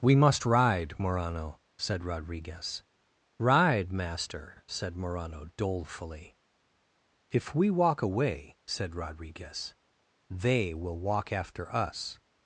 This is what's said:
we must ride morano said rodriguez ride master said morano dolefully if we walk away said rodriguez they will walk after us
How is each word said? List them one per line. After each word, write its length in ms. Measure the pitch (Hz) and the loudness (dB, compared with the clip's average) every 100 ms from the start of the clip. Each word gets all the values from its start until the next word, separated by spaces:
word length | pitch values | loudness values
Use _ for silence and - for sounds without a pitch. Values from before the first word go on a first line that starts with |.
we 120 | 120 | 8
must 320 | 139 147 139 120 | 8 8 6 4
ride 500 | 117 123 92 80 - | 4 6 2 -2 -2
morano 640 | 95 90 85 85 78 - _ - | 0 0 -2 -4 -6 -10 _ -10
said 260 | - 90 | -4 -4
rodriguez 800 | 87 82 78 85 82 82 - - _ _ _ _ _ - | -4 -6 -6 -10 -10 -10 -10 -10 _ _ _ _ _ -2
ride 540 | 117 143 180 113 90 | 4 6 6 4 0
master 720 | 95 87 85 - 80 78 - - | -4 -4 -6 -8 -10 -12 -20 -14
said 280 | - 95 | -8 -6
morano 540 | 87 90 87 82 78 80 - | -6 -6 -6 -6 -10 -14 -6
dolefully 760 | 98 92 80 - 82 78 85 _ _ _ _ _ _ _ _ _ _ | -4 -4 -6 -12 -12 -12 -16 _ _ _ _ _ _ _ _ _ _
if 240 | 120 - | -2 0
we 160 | 151 202 | 2 2
walk 320 | 175 175 147 | 4 4 4
away 560 | 107 98 139 73 71 _ | 0 2 0 -2 -10 _
said 300 | - - 92 | -12 -6 -6
rodriguez 800 | 85 80 78 80 78 85 - - _ _ _ _ _ _ | -6 -8 -10 -14 -14 -14 -12 -12 _ _ _ _ _ _
they 460 | 92 117 127 92 | -2 2 2 0
will 240 | 80 87 85 | -4 -6 -4
walk 340 | 95 104 - | 0 -2 0
after 400 | 98 87 - 87 | -4 -4 -10 -6
us 460 | 120 101 - - - _ _ | -4 -4 -6 -12 -14 _ _